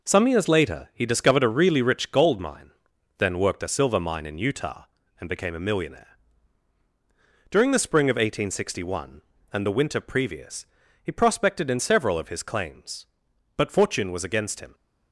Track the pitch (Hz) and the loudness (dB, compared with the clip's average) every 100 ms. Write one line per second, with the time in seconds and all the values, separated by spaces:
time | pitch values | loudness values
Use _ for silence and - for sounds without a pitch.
0 | - 196 247 240 160 160 147 73 - _ | 4 4 4 2 4 4 2 -2 -12 _
1 | 117 117 139 135 120 117 185 147 120 123 | -2 2 4 4 2 4 2 4 2 0
2 | - 131 165 107 80 73 69 _ _ _ | 0 4 4 2 -6 -12 -20 _ _ _
3 | _ _ 98 90 98 - 82 - 139 104 | _ _ -2 2 0 0 -6 0 0 0
4 | 85 80 76 76 120 - 73 - - _ | -2 -6 -8 -6 -6 -6 -10 -10 -20 _
5 | _ _ 80 87 90 82 95 104 78 65 | _ _ -10 -6 -6 -6 -4 -4 -4 -10
6 | - _ _ _ _ _ _ _ _ _ | -20 _ _ _ _ _ _ _ _ _
7 | _ _ _ _ _ 190 262 262 - 156 | _ _ _ _ _ 2 4 2 2 2
8 | 139 117 110 107 101 - 101 - 87 92 | 4 2 0 -2 -4 -4 -6 -6 -6 -6
9 | 67 67 _ _ _ 104 101 101 147 113 | -8 -20 _ _ _ -4 -2 0 -2 -4
10 | - 131 127 76 - - - _ _ _ | -4 -4 -4 -6 -14 -16 -16 _ _ _
11 | - - 233 - 196 - 139 127 - 220 | -12 2 2 2 -2 0 -2 -2 2 2
12 | 113 85 - 85 - 110 85 65 - - | 2 -2 -4 -10 -6 -4 -6 -10 -16 -16
13 | - _ _ _ _ - 147 - 202 - | -16 _ _ _ _ -6 0 4 4 2
14 | 95 87 87 107 107 - - _ _ _ | -4 -4 -2 -2 -2 -8 -14 _ _ _
15 | _ | _